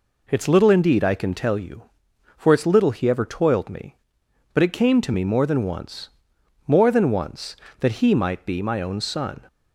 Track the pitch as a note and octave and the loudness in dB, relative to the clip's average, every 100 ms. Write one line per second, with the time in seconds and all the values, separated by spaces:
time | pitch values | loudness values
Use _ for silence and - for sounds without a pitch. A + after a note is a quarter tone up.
0 | _ _ _ C3 - F3 G#3+ F#3+ E3+ A#2 | _ _ _ -4 2 4 6 4 4 2
1 | F#2+ G2 F#2+ F2+ A#2+ G#2 F#2 - - _ | 2 0 -4 -4 -4 -4 -8 -16 -20 _
2 | _ _ _ _ D#3+ D3+ E3+ G#3 F3+ A2+ | _ _ _ _ 2 4 4 2 2 0
3 | B2 B2 A2 - E3 A2+ - F2+ - _ | -2 -2 -4 -2 0 0 -4 -14 -16 _
4 | _ _ _ _ _ - F3 - B3 B3+ | _ _ _ _ _ 0 0 0 2 2
5 | - G2 F#2+ A2+ C#3+ C#3+ F#2+ E2 - - | 0 -2 -2 -2 0 -2 -4 -8 -12 -16
6 | - _ _ _ _ _ - D3+ A3+ A#3+ | -20 _ _ _ _ _ 0 4 4 2
7 | D#3+ G2+ D2+ - - - - _ C3 A2+ | 0 -2 -4 -12 -18 -18 -20 _ -4 0
8 | A#3+ E3 F2+ F#2 - F2+ G#2+ A2+ F#2 G2+ | 2 2 0 -4 -6 -6 -4 -4 -6 -6
9 | - D#3 A#2+ - - _ _ | -8 -8 -8 -12 -20 _ _